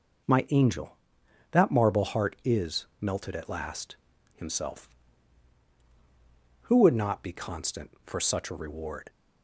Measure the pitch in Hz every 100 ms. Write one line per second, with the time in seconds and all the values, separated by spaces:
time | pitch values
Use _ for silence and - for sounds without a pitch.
0 | _ _ - 131 - 139 127 - 76 _
1 | _ _ _ _ _ 170 190 123 113 101
2 | 98 113 101 - 127 113 85 - - _
3 | 101 98 - 87 - 85 76 - - -
4 | _ _ _ _ 80 - 71 65 - _
5 | _ _ _ _ _ _ _ _ _ _
6 | _ _ _ _ _ _ - 247 196 117
7 | 104 95 - - - 82 - - 71 _
8 | - 90 - 92 - 82 78 78 78 71
9 | - _ _ _